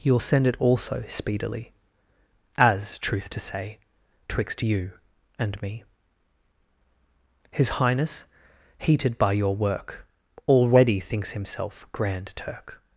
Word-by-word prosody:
You'll 130 -4 +3
send 135 +2 +4
it 125 - +2
also 125 -1 +1
speedily, 110 +2 -3 0.8
As, 105 -4 +4
truth 100 -2 -1
to - - -3
say, 105 +3 0 0.5
'twixt - - -2
you 100 -4 -2 0.5
and 105 -3 -4
me. 105 +1 -9 1.6
His - - +3
Highness, 135 +5 0 0.5
heated 140 -6 +1
by 100 - +2
your 100 -1 0
work, 100 -1 -4 0.4
Already 125 -5 +6
thinks 100 +2 -5
himself 100 -2 -3
Grand 100 -3 -5
Turk - - -12
110 Hz, 110 wpm, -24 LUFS, 100-125 Hz, 1.6 s, Already